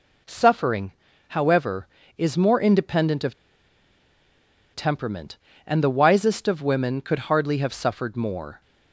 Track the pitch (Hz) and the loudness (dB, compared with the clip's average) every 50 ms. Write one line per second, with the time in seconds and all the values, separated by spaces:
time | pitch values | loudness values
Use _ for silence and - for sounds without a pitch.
0 | _ _ _ _ _ - - - - 233 233 - - 127 113 101 98 95 _ _ | _ _ _ _ _ -20 -4 4 4 4 4 4 -2 -2 -2 -2 -6 -10 _ _
1 | _ _ _ _ _ _ - 165 147 151 170 175 143 104 92 95 95 _ _ _ | _ _ _ _ _ _ -4 -2 2 4 2 2 2 -2 -8 -8 -10 _ _ _
2 | _ _ _ - 160 165 120 170 185 202 240 240 202 214 202 185 - - - 165 | _ _ _ -4 -4 -2 0 2 2 4 2 4 4 4 4 2 2 0 -2 0
3 | 160 156 151 139 - 131 - _ _ _ _ _ _ _ _ _ _ _ _ _ | 0 0 -2 -2 -4 -6 -6 _ _ _ _ _ _ _ _ _ _ _ _ _
4 | _ _ _ _ _ _ _ _ _ _ _ _ _ _ _ - - 156 147 - | _ _ _ _ _ _ _ _ _ _ _ _ _ _ _ -6 -4 -4 -4 -2
5 | 135 113 101 87 76 - - _ _ _ _ - _ - 151 156 143 139 127 135 | -6 -8 -8 -8 -10 -14 -18 _ _ _ _ -20 _ -2 0 0 2 0 2 4
6 | 147 160 190 202 202 220 208 - _ 208 185 151 143 139 135 135 127 123 127 135 | 6 6 6 4 2 0 -2 0 _ -4 -4 -2 -2 -2 0 0 0 -2 -4 -6
7 | _ - 160 139 120 - 156 156 147 143 147 135 139 131 - - - 127 - - | _ -4 -4 -4 0 0 0 0 2 0 -2 -2 -2 -4 -6 -2 -4 -4 -4 -2
8 | 127 117 104 120 113 107 95 87 78 73 71 - _ _ _ _ _ _ | -8 -6 -4 -4 -4 -4 -4 -6 -10 -12 -14 -18 _ _ _ _ _ _